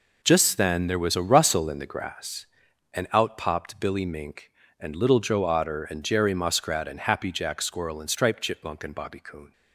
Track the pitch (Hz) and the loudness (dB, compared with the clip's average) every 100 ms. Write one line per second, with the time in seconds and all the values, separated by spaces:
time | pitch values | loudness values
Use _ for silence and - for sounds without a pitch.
0 | _ _ - 175 - - 95 87 87 90 | _ _ 6 6 6 2 2 2 0 0
1 | 85 92 90 139 - 87 78 71 69 - | 0 0 6 6 8 2 0 -6 -8 -8
2 | 78 - - - - _ _ _ _ - | -8 -10 -12 -12 -16 _ _ _ _ -8
3 | 92 107 110 - - 85 - - 101 98 | 0 2 2 0 -2 -2 -4 -4 -2 0
4 | 92 78 73 - - _ _ _ 80 76 | -2 -6 -10 -14 -20 _ _ _ -10 0
5 | 123 127 - 107 87 82 80 76 78 78 | 4 4 4 -2 2 0 -2 -6 -8 -8
6 | 76 110 107 92 85 - - 78 73 71 | -2 0 2 0 0 -2 -2 -6 -6 -6
7 | - 107 95 87 80 73 - 87 85 78 | -2 -2 -4 -4 -6 -6 -8 -6 -8 -8
8 | 78 - 123 110 - - 80 76 76 73 | -6 0 0 0 -6 -8 -10 -10 -12 -10
9 | 71 - - 73 71 _ _ | -12 -12 -18 -18 -20 _ _